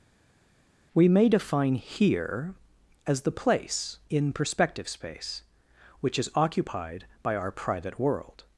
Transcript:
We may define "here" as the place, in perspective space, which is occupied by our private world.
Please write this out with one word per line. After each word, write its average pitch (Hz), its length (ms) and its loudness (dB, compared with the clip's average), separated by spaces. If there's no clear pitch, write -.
We 175 140 6
may 196 220 6
define 143 460 2
"here" 117 800 0
as 139 160 0
the 156 80 0
place, - 760 -2
in 143 240 0
perspective - 560 -2
space, - 540 -12
which 131 180 -2
is 120 160 -4
occupied 98 720 -2
by 110 140 -2
our 95 140 -4
private 92 480 -6
world. 123 460 -4